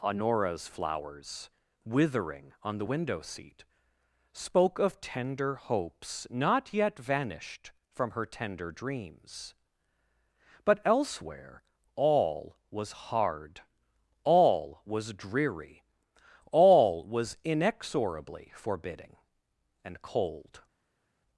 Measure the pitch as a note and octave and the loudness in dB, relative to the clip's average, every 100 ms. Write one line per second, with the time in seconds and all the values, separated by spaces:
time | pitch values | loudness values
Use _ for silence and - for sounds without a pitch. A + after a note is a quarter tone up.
0 | G2+ G2+ A2 A2+ F#2+ E2 - - E2 D#2 | -2 0 2 2 0 -2 -10 -6 -4 -2
1 | D2 D2 C#2+ - - _ _ _ A2+ B2 | -6 -14 -14 -14 -16 _ _ _ -2 2
2 | D#3+ B2+ E2 C#2+ C3 _ G#2 G#2 G#2 C#3+ | 2 0 -4 -10 -16 _ -6 -4 -2 -2
3 | D#3+ F2 - - D2+ _ - _ _ _ | -2 -4 -8 -16 -18 _ -20 _ _ _
4 | _ _ _ - - F#3 F#3 - G3 - | _ _ _ -16 0 4 4 4 0 0
5 | - B2+ B2+ C3+ C#3 C3+ - A2+ E2+ _ | -8 -6 -4 -4 -4 -6 -2 -2 -2 _
6 | - - - B2 D3+ B3+ - G#3 G#3 G#3 | -14 -12 -8 -2 0 0 0 -2 -2 -2
7 | A#2+ C#3 B2+ D2+ - - - _ _ - | -4 -2 -2 -8 -14 -18 -20 _ _ -4
8 | A#2+ A#2 G#2+ - A2 F2+ E2+ D#2+ B2 C3+ | -4 -2 -6 -6 -8 -6 -8 -8 -8 -8
9 | F2+ D2+ - - - _ _ _ _ _ | -10 -16 -20 -18 -18 _ _ _ _ _
10 | _ _ _ _ _ - - G#3 F#3 A#3+ | _ _ _ _ _ -2 2 4 4 2
11 | C#4+ - D#2+ C#2 B1+ A#1+ _ _ _ - | 2 -6 -10 -12 -16 -20 _ _ _ 0
12 | D3 D3 E2+ D2+ D2+ _ _ G#2 G#2 - | 4 4 2 -2 -10 _ _ -8 -8 -10
13 | - A#2 G2 D2+ D2+ - - _ _ _ | -4 0 0 -2 -12 -20 -20 _ _ _
14 | _ _ C#3+ F3 D#3 F2+ C#2+ D2 G2+ G#2+ | _ _ 4 8 8 4 -2 -14 -6 -4
15 | A2 G2+ G#2 A#2+ D3 E2+ D2 - _ _ | -4 -10 -4 -2 -2 -4 -12 -20 _ _
16 | _ _ - - - D#3 F#3+ E3+ A2 E2 | _ _ -20 -20 0 8 10 10 8 2
17 | E2 A#2 A2+ - D#3+ D#3 F#3 - - D3+ | -4 -4 -4 -6 -2 0 0 -2 -4 -2
18 | G#2 D#2 D2+ E2 - - A2+ F#2 F2+ D2+ | -2 -4 -10 -16 -16 -10 -6 -6 -6 -12
19 | - - _ _ _ _ _ _ F#2+ F2 | -16 -20 _ _ _ _ _ _ -16 -16
20 | - B2 F2+ D#2 - - _ _ _ _ | -4 -2 -2 -4 -16 -20 _ _ _ _
21 | _ _ _ | _ _ _